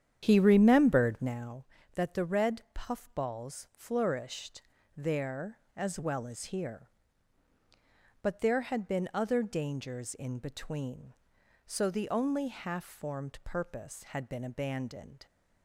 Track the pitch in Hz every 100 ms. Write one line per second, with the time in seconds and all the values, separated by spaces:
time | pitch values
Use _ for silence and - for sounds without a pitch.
0 | _ _ - 208 196 202 214 262 285 135
1 | 117 113 127 120 120 123 - - _ -
2 | 175 - 170 202 220 226 _ - - 240
3 | - - 131 113 127 - - _ - 240
4 | 214 127 123 - - - _ _ _ -
5 | 151 147 135 131 185 226 _ - 190 180
6 | 160 139 120 117 - 190 147 110 - _
7 | _ _ _ _ _ _ _ _ _ _
8 | _ _ 208 196 220 247 240 247 190 185
9 | 180 190 214 240 214 165 147 139 131 123
10 | 120 - 127 123 143 - - 151 131 131
11 | 135 - _ _ _ _ - - 196 196
12 | 214 220 269 285 277 - 180 175 - -
13 | 147 139 143 - - 175 175 117 147 -
14 | - 139 123 127 123 123 139 135 123 135
15 | 78 139 - _ _ _